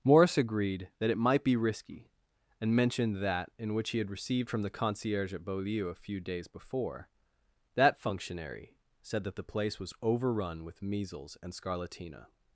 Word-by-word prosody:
Morris 160 +6 +10
agreed 100 -8 +1
that 110 +1 +3
it - - 0
might 125 +4 +5
be 130 -2 +5
risky, 115 -2 -2 0.5
and 110 +1 +2
mentioned 120 -4 +3
that 90 -3 0
in 110 -1 -3
which 110 0 0
he 115 - +1
had 105 -3 -2
received 125 +5 -2
from 115 -3 -1
the 100 - -2
concierge 105 -2 -1
at 85 -2 -8
Beaulieu 95 0 -2
a 85 - -11
few 100 -1 -6
days 90 -1 -6
before, - - -6 0.7
that - - +7
functionary 85 -4 -6 0.3
said - - -3
that - - -6
the - - -7
place 105 -1 -3
was 90 -3 -8
overrun 110 -8 0
with 85 +4 -14
measles 100 -1 -6
and 90 0 -9
scarlatina. 90 -3 -7
105 Hz, 170 wpm, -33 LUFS, 95-115 Hz, 0.7 s, Morris